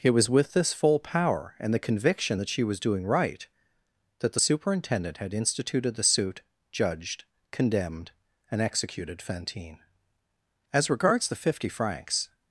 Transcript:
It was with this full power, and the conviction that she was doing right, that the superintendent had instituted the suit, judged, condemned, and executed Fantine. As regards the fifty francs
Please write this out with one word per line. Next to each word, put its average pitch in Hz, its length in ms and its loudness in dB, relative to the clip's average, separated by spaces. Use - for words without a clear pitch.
It 127 100 6
was 117 180 4
with 135 240 2
this 180 200 2
full 151 260 4
power, 156 600 0
and 110 140 0
the 113 60 2
conviction 113 600 0
that 101 120 -2
she - 140 -2
was 104 160 0
doing 98 260 0
right, 120 400 0
that - 140 -2
the 160 80 0
superintendent 151 800 0
had 98 160 -6
instituted 120 640 -2
the 113 80 -4
suit, - 380 0
judged, 85 540 -2
condemned, 90 600 -2
and 107 100 0
executed 90 600 -4
Fantine. 87 580 -10
As 143 180 2
regards 190 380 4
the - 60 -2
fifty - 340 -2
francs - 600 -4